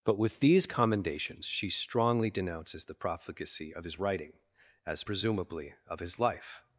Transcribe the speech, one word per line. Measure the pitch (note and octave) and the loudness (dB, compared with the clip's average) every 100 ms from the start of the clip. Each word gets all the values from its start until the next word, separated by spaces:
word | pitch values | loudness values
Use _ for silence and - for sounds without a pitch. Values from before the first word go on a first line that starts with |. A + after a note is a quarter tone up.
But | - G2+ | 2 4
with | A2 - | 2 6
these | C#3 F#3 | 6 8
commendations | F3 - A#2 G#2+ E2 D2+ - E2+ | 4 4 4 4 0 -4 -6 -6
she | - - G2 | -6 -4 -2
strongly | - - B2 A#2 A#2+ A2 | -2 0 2 4 4 2
denounces | G2+ F#2 E2 - - | 0 -2 -4 -8 -8
the | - | -10
profligacy | - F#2 E2 - - D#2+ - D#2 | -6 -4 -4 -8 -8 -6 -6 -8
of | E2+ | -10
his | E2+ D#2+ | -10 -4
writing | G2 F#2+ D2+ - _ _ - _ | -2 -2 -6 -16 _ _ -20 _
as | - D#2 | -6 -6
presumably | - G2 A2+ G#2 F2 E2 C#2+ - _ | -4 -2 0 0 -4 -8 -10 -16 _
of | E2 | -8
his | F2 - | -6 0
life. | A#2+ E2 - - _ | 0 0 -12 -18 _